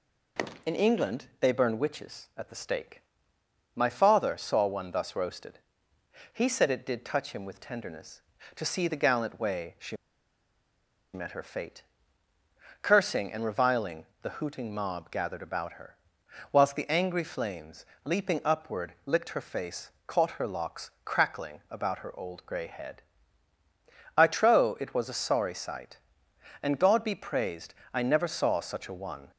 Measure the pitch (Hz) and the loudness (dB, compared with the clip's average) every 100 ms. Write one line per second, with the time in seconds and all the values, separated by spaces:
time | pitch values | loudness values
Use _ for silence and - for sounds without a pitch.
0 | _ _ _ - - - - 170 214 233 | _ _ _ -8 -8 -6 -4 2 4 4
1 | 98 120 - _ 131 123 123 113 151 - | 0 -2 -8 _ 2 4 2 2 -2 -4
2 | - - - - - - - 85 - - | -14 -16 -16 -12 -12 -12 -4 -4 -4 -20
3 | _ _ _ _ _ _ _ - 123 - | _ _ _ _ _ _ _ 0 0 6
4 | 196 214 101 82 - 113 101 98 92 90 | 6 8 4 -2 0 2 2 0 -2 -4
5 | - - 90 - - - _ _ _ _ | -2 -4 -4 -6 -18 -20 _ _ _ _
6 | _ - - - 254 240 147 127 - 120 | _ -20 -20 0 0 4 2 2 -2 -4
7 | - 143 - 110 98 92 - 120 104 80 | -2 -2 -2 -10 -10 -12 -10 -8 -8 -12
8 | - - _ _ - - 156 - 170 143 | -16 -20 _ _ -20 -8 -6 0 0 4
9 | 143 120 113 - 110 90 85 - - 110 | 4 4 0 -2 -2 -2 -6 -12 -12 -12
10 | _ _ _ _ _ _ _ _ _ _ | _ _ _ _ _ _ _ _ _ _
11 | _ 92 87 - - - 85 - _ _ | _ -10 -8 -8 -8 -8 -8 -12 _ _
12 | _ _ _ _ _ _ - - - 208 | _ _ _ _ _ _ -20 -10 4 6
13 | 185 117 101 110 113 107 127 123 98 80 | 6 -4 -4 -4 -2 2 4 4 0 -8
14 | 82 _ - - 151 143 117 104 101 87 | -16 _ -8 -4 -6 -6 -6 -4 -4 -4
15 | 82 101 85 85 82 87 85 - - _ | -6 -4 -4 -4 -6 -4 -4 -10 -18 _
16 | _ _ _ - - 143 139 - - 165 | _ _ _ -20 4 6 6 4 0 0
17 | 185 175 160 - 110 87 78 - - - | 2 -2 -4 -4 -4 -4 -12 -18 -20 -12
18 | 139 196 196 156 151 156 - 98 87 - | -2 -2 0 0 2 0 0 -6 -6 -10
19 | - 165 - 147 - 107 90 - - _ | -2 -2 0 -8 -6 -6 -6 -10 -16 _
20 | - - 165 - 117 90 82 - - _ | -2 2 2 0 -4 -2 -6 -8 -16 _
21 | - - 156 - 78 76 _ 110 101 92 | -4 2 2 0 -10 -12 _ -4 -4 -4
22 | - - 92 87 - 90 82 - 67 69 | -8 -10 -10 -12 -6 -6 -6 -10 -12 -14
23 | _ _ _ _ _ _ _ _ _ - | _ _ _ _ _ _ _ _ _ -20
24 | - - 160 - 220 214 117 - 131 127 | -4 4 4 6 6 8 6 0 -2 -2
25 | 117 123 - 135 98 92 - 69 62 - | -2 -6 0 2 0 -4 -8 -10 -12 -20
26 | _ _ _ _ - - 143 139 190 220 | _ _ _ _ -20 -6 -2 4 6 4
27 | 220 202 - 139 104 85 - - - 127 | 2 -6 -2 -2 -2 -4 -14 -20 -6 -2
28 | 123 151 165 - 127 90 - 101 - 90 | 2 2 0 0 2 2 -2 -8 -8 -10
29 | 92 71 76 | -8 -10 -12